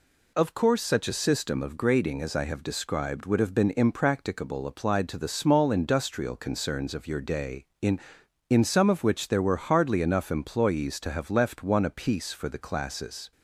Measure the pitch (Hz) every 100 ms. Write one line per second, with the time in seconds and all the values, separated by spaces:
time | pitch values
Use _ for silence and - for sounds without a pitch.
0 | _ _ _ - 165 - 233 233 - 120
1 | - - - 147 - 69 69 76 117 127
2 | 80 69 78 76 73 71 73 - - 80
3 | 71 71 90 101 104 95 101 120 117 -
4 | 143 139 - - 69 69 69 - 110 101
5 | 90 82 76 - 151 147 147 101 78 135
6 | - - 65 62 - 62 - 71 69 73
7 | 78 76 65 78 69 67 _ _ 104 85
8 | - - _ _ _ 120 110 190 196 190
9 | 110 101 - 101 95 90 - 160 151 98
10 | 82 95 - 80 71 117 113 80 69 -
11 | - 78 76 107 120 - 92 104 90 -
12 | - 101 - - 73 - - 80 69 -
13 | 57 - - _